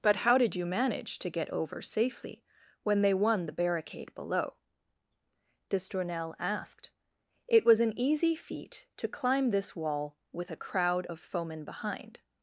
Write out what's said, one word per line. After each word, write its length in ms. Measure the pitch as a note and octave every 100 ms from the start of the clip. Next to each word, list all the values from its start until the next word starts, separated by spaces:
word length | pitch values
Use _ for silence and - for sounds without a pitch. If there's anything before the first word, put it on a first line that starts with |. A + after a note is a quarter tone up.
"But 140 | G#3+ G#3
how 220 | A#3 C4
did 160 | A#3
you 100 | F3
manage 540 | F3 F#3 C4 - - -
to 100 | F3
get 200 | E3 -
over 280 | - D#3+ -
safely 640 | - - B3 - - - _ _ - _
when 200 | - G#3
they 120 | G3+
won 320 | F#3+ G#3 G#3
the 80 | E3
barricade 640 | D#3 F3 E3+ - - -
below?" 400 | - D3+ F3+ - _ _ _ _ _ _ _ _ _ _ _ _
D'Estournel 640 | F#3+ - F#3+ F3 E3+ E3 -
asked; 500 | F3+ G#3 - - - _ _ _ _ _ -
"it 180 | A3+
was 140 | A#3 A3
an 140 | A3+
easy 400 | A3 C4 D4+ E4
feat 520 | D#4+ - - - - - -
to 100 | A3
climb 440 | - B3 C4+ C4+
this 240 | G3+ F#3+
wall 420 | F3 D#3 D3 D3 _ _
with 180 | E3+ F3
a 60 |
crowd 500 | F3 - F#3 F3+ F3+ F3+
of 100 | E3
foemen 460 | - F3 E3 D#3+
behind." 540 | D3 - G#3 - - - _ _